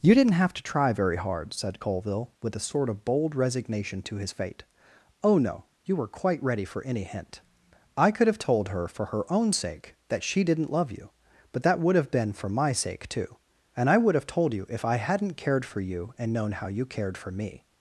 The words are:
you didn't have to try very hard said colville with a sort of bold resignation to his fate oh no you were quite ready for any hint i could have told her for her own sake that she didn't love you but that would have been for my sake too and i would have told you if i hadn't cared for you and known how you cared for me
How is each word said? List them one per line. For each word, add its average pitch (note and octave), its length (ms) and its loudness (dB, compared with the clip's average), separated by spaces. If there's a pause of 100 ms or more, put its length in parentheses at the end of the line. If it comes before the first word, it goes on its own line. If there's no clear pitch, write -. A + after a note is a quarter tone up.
you F#3+ 120 10
didn't B3+ 180 6
have F3+ 200 4
to - 100 -10
try C#3 300 2
very F#2+ 240 2
hard F2 360 -4
said G2 260 -6
colville G#2 540 -4 (100)
with A2+ 140 -4
a A#2 60 -6
sort C#3+ 280 -2
of G#2 140 -6
bold C#3+ 320 0
resignation A2+ 680 -2
to - 120 -8
his G2+ 160 -6
fate - 320 -8 (640)
oh G#3 120 6
no A2 280 0 (180)
you F#3 140 -2
were A#2+ 100 -2
quite E3+ 340 -2
ready B2 220 0
for - 220 -6
any A#2+ 180 -4
hint - 380 -10 (560)
i F#3 160 6
could A3 160 4
have A3 100 0
told G#2+ 300 2
her F2+ 180 -2
for - 200 -6
her G#2+ 220 -2
own G#3+ 220 2
sake - 480 -4 (120)
that G#2 140 -2
she - 220 0
didn't D#3+ 240 2
love D3+ 220 -2
you - 220 -14 (380)
but B2 120 -4
that F3 160 4
would E3+ 160 4
have D3+ 160 2
been A2 240 0
for G2 160 -6
my C3+ 220 2
sake - 360 -6
too - 300 -6 (360)
and B2+ 140 2
i F3+ 80 6
would A3+ 180 4
have C3+ 120 0
told E3 260 0
you F#2+ 160 -6
if - 160 -6
i A#2+ 120 2
hadn't F3+ 360 -2
cared C3+ 320 -2
for - 160 -6
you F#2 380 -6
and A2+ 120 -4
known G#2+ 220 0
how G2 140 -8
you G#2 180 -4
cared G2+ 320 -6
for - 140 -10
me G2 340 -8 (160)